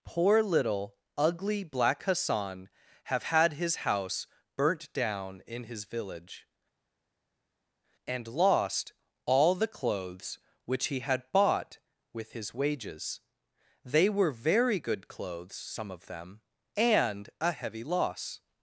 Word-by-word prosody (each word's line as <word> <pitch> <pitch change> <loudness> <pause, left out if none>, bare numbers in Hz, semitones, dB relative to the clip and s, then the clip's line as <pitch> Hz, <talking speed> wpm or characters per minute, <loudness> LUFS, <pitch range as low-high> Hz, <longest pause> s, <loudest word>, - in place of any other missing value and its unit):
Poor 200 +6 +5
little 105 - +1 0.2
ugly 185 +7 +1
black 140 -3 +1
Hassan 100 - -1 0.4
have - - -1
had 160 0 +5
his 170 +2 0
house 95 -2 -1 0.3
burnt 150 +2 +1
down 95 -5 -3
in 120 +1 -8
his 110 -3 -7
village, 95 -5 -8 1.6
and 125 -2 -4
lost 180 +11 +3 0.3
all 145 +8 +6
the 220 +4 +1
clothes 95 - -4 0.3
which 130 +1 0
he 135 -4 -2
had 130 0 0
bought 200 +1 +3 0.3
with 110 -1 -8
his 110 -2 -6
wages; 135 - -3 0.6
they 155 +10 +4
were 200 -5 +3
very 195 - +3
good 120 - -3
clothes, 90 +1 -8
some 105 -3 -7
of 90 - -13
them, 90 +6 -11 0.3
and 120 - +3
a 170 +2 +2
heavy 115 -7 -7
loss. 180 +6 -2
130 Hz, 120 wpm, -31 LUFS, 100-170 Hz, 1.6 s, all